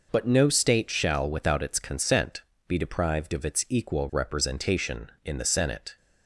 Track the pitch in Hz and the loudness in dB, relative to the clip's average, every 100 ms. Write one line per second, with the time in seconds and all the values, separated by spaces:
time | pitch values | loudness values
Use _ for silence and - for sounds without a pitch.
0 | _ 113 117 127 143 - - 113 - - | _ -2 4 6 6 4 4 2 2 -2
1 | 87 73 71 76 82 73 71 - - 69 | 0 2 0 0 0 0 0 -6 -6 -4
2 | - 127 62 - _ _ _ 90 - - | 0 0 0 -10 _ _ _ -2 -2 -2
3 | 85 78 78 78 76 - - 123 - 78 | 0 0 -2 -4 -2 -4 -2 -2 -2 -4
4 | 69 71 64 73 65 65 - 92 - 58 | -2 -2 -2 -2 -2 -2 0 0 -2 -8
5 | 57 _ - 69 - - 78 53 - - | -12 _ -8 -4 -2 0 0 -4 -12 -20
6 | _ _ | _ _